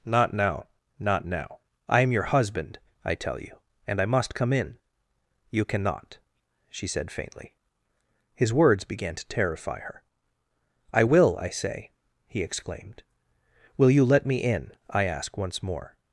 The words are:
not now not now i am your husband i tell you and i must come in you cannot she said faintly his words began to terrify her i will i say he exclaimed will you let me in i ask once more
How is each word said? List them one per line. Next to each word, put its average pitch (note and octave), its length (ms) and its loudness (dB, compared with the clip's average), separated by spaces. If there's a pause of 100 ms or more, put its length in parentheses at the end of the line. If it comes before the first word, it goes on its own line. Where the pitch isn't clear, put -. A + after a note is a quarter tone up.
not A#2 300 2
now G2+ 340 -2 (300)
not G2 280 0
now E2+ 340 -8 (280)
i A#2+ 140 4
am B2+ 100 2
your G#2+ 120 2
husband G#2+ 560 -2 (260)
i E2+ 100 -2
tell - 240 -8
you - 200 -18 (260)
and G2 160 -2
i F#2+ 40 2
must A#2+ 280 -2
come B2 180 -2
in B2 280 -4 (720)
you G#2+ 160 -2
cannot - 520 -4 (520)
she - 180 -10
said D2+ 240 -6
faintly - 420 -12 (800)
his A2+ 180 0
words A#2+ 320 4
began F2+ 320 -8
to - 120 -14
terrify F2 520 -4
her - 240 -16 (920)
i A#2+ 100 4
will C3 360 6
i F2+ 100 -6
say - 420 -8 (360)
he G2+ 160 -4
exclaimed - 600 -10 (760)
will C3 140 6
you C#3 140 6
let C3+ 200 4
me C3+ 180 0
in G2+ 300 -2 (160)
i G2+ 160 0
ask D#2 320 -6
once F#2+ 260 -6
more F2+ 340 -8 (160)